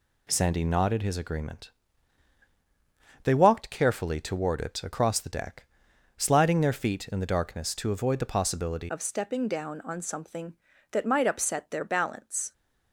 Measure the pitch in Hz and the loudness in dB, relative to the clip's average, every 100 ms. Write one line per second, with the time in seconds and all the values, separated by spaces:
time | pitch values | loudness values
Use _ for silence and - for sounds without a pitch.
0 | _ _ - - 90 85 82 85 98 110 | _ _ -4 2 2 2 2 2 2 0
1 | 101 90 85 80 78 - - _ _ _ | -2 -4 -4 -6 -6 -10 -18 _ _ _
2 | _ _ _ _ _ _ _ _ _ _ | _ _ _ _ _ _ _ _ _ _
3 | _ - - 131 190 226 - - 131 - | _ -4 2 8 6 6 -4 2 2 2
4 | 85 78 - 92 92 78 - - 92 - | -4 -4 -4 -2 0 0 -4 -6 -10 0
5 | 117 - - - - - _ _ _ _ | 0 0 -4 -6 -8 -14 _ _ _ _
6 | _ _ - 143 160 170 147 123 113 98 | _ _ 4 6 6 4 2 2 0 -2
7 | - 98 92 90 85 - 80 - 110 98 | -4 -4 0 0 0 -4 -6 -4 -2 0
8 | 127 131 - 101 92 87 85 82 85 160 | 0 0 0 0 0 -2 -4 -4 -6 -8
9 | - - 302 254 240 160 151 151 175 170 | -6 -4 -4 -2 -2 -2 -6 -10 -8 -8
10 | 170 156 160 170 165 - _ _ _ 214 | -6 -8 -8 -10 -10 -14 _ _ _ -2
11 | 226 277 233 - - 151 - 156 - 180 | 2 2 2 0 -2 -4 -6 -8 -2 0
12 | 170 - _ - - _ _ _ _ | 0 -4 _ -8 -8 _ _ _ _